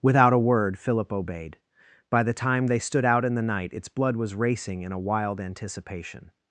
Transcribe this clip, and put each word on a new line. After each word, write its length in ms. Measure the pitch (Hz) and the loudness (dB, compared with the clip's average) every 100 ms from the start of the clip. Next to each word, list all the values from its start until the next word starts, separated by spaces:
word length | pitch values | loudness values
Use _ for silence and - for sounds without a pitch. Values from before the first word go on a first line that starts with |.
Without 320 | 135 131 123 | 6 8 8
a 60 | 123 | 6
word 400 | 117 120 101 92 | 4 2 2 -2
Philip 340 | - 113 101 | -2 -2 -2
obeyed. 440 | 101 90 85 80 - _ _ _ _ _ | -6 -6 -8 -12 -16 _ _ _ _ _
By 140 | 120 | 0
the 100 | 117 | 0
time 340 | 117 131 127 127 | -2 -2 0 2
they 120 | 120 | 0
stood 260 | - 143 | 0 0
out 180 | 123 120 | 2 2
in 120 | 123 | 2
the 60 | 120 | -2
night 320 | 113 101 90 | -2 -4 -6
its 140 | - - | -10 -10
blood 280 | - 131 | -2 -2
was 180 | 117 110 | -2 -4
racing 480 | 98 117 120 - 92 | -2 0 -2 -4 -8
in 100 | 90 | -6
a 80 | 95 | -6
wild 400 | 95 107 104 98 | -2 -2 -2 -4
anticipation. 920 | 92 92 104 - - 92 85 - - _ _ | -8 -10 -10 -12 -12 -12 -12 -18 -20 _ _